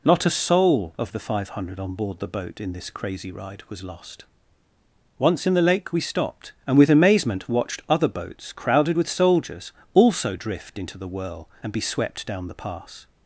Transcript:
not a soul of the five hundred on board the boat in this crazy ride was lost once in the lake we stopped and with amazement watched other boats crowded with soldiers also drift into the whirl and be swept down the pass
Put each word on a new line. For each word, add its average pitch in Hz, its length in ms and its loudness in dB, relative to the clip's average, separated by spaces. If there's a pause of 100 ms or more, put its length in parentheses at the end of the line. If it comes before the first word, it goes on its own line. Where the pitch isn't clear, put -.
not 170 220 4
a 175 60 4
soul 175 640 2
of 117 140 -6
the 110 80 -8
five 101 300 -4
hundred 92 300 -8
on 95 140 -6
board 98 260 -6
the 98 80 -6
boat 90 320 -8
in 98 120 -6
this 90 180 -10
crazy 95 420 -8
ride 98 380 -12
was 92 140 -12
lost - 420 -16 (960)
once 151 260 2
in 185 80 2
the 180 80 4
lake 175 320 0
we 170 80 0
stopped - 520 -6 (120)
and 139 100 0
with 143 140 8
amazement 156 580 4
watched - 400 -2
other 160 200 2
boats 90 440 -8
crowded 151 480 2
with 165 120 0
soldiers 175 640 0 (220)
also 180 420 6
drift - 440 -8
into 92 200 -8
the 92 100 -8
whirl 90 400 -6 (140)
and 107 100 -6
be 110 80 -2
swept - 460 -4
down 92 200 -6
the 85 80 -10
pass - 520 -12 (180)